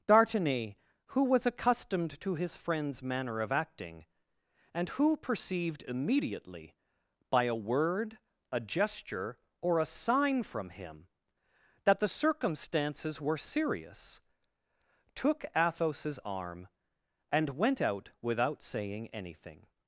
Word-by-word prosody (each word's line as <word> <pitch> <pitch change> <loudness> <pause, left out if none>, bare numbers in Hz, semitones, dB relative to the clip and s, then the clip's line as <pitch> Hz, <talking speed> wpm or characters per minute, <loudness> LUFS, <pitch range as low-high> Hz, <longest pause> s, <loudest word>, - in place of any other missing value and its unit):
D'Artagnan, 185 - +6 0.3
who 270 - +3
was 255 -2 +4
accustomed 230 - +1
to 190 -1 -1
his 175 +1 -3
friend's 145 -6 -3
manner 130 -3 -2
of 110 - -3
acting, 85 - -3 0.7
and 175 +1 -1
who 305 +2 +4
perceived 175 - -2
immediately, 125 - -2 0.5
by 125 -2 +5
a 120 -1 +1
word, 165 - 0 0.3
a 120 - 0
gesture, 205 - -2 0.2
or 170 -1 +3
a 160 - +3
sign 265 - +2
from 100 - -7
him, 85 -3 -14 0.8
that 195 0 +6
the 210 - +3
circumstances 160 - 0
were 155 +2 0
serious, 300 - -3 0.9
took 295 +1 +1
Athos's 160 -3 +1
arm, 90 -2 -7 0.6
and 150 -1 +3
went 225 - +2
out 100 -1 -1
without 120 +5 0
saying 105 +2 -5
anything. 90 -7 -12
155 Hz, 115 wpm, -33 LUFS, -, 0.9 s, D'Artagnan